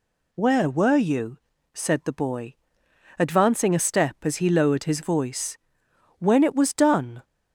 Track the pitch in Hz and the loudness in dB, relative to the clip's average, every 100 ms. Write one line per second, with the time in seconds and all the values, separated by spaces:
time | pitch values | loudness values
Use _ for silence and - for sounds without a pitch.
0 | _ _ _ - 226 262 160 135 214 285 | _ _ _ -2 0 2 0 0 2 2
1 | 185 135 113 139 _ _ _ - - 151 | 2 -2 -4 -10 _ _ _ -10 -2 -2
2 | - 135 139 123 117 _ _ _ _ _ | -2 -4 -6 -6 -10 _ _ _ _ _
3 | _ - 160 180 208 226 202 175 - 202 | _ -4 0 4 2 2 0 0 0 0
4 | 147 - 156 - 180 170 147 139 - 151 | -2 -2 -6 -2 0 2 2 0 -2 -6
5 | 156 160 127 - - - _ _ _ _ | -2 -2 -2 -8 -10 -12 _ _ _ _
6 | _ _ 175 247 302 269 269 - 294 220 | _ _ 2 4 2 2 -2 2 2 2
7 | 120 117 _ _ _ | -2 -14 _ _ _